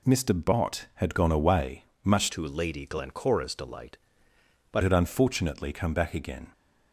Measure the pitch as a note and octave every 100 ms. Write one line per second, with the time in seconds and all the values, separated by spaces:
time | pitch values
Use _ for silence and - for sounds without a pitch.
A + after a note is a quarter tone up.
0 | - B2+ - F2+ D#2+ A#2 - - - -
1 | F2 - E2 D#2 D#2+ F#2 C2 B1+ _ _
2 | F#2+ G2+ - - D2+ C#2+ E2+ D2 C#2 D#2
3 | C2+ - C3+ G#2 B1+ - B1+ - A#1+ -
4 | _ _ _ _ _ _ _ A2 F#2+ F2+
5 | F2 - B2+ - D#2+ - C#2+ - E2 D#2
6 | E2+ E2 C#2+ B1+ B1+ _ _ _ _